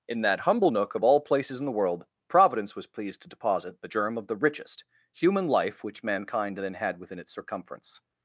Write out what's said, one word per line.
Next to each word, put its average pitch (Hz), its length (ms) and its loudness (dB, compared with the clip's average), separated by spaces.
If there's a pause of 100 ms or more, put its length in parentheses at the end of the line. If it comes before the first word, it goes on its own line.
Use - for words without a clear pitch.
In 117 140 -4
that 98 200 2
humble 196 300 4
nook, 104 260 0
of 110 100 0
all 135 160 8
places 139 400 -2
in 143 60 -4
the 139 60 -2
world, 90 340 0 (240)
Providence 127 460 4
was 95 120 -12
pleased 101 340 -10
to - 80 -20
deposit 90 520 -4
the - 60 -14
germ 107 320 -2
of 104 100 -10
the 113 80 -2
richest, 143 480 -2 (300)
human 190 340 0
life 101 360 0
which 104 200 -10
mankind 101 540 -4
then 95 160 -6
had 90 260 -4
within 90 200 -12
its - 120 -14
circumference. - 680 -12 (220)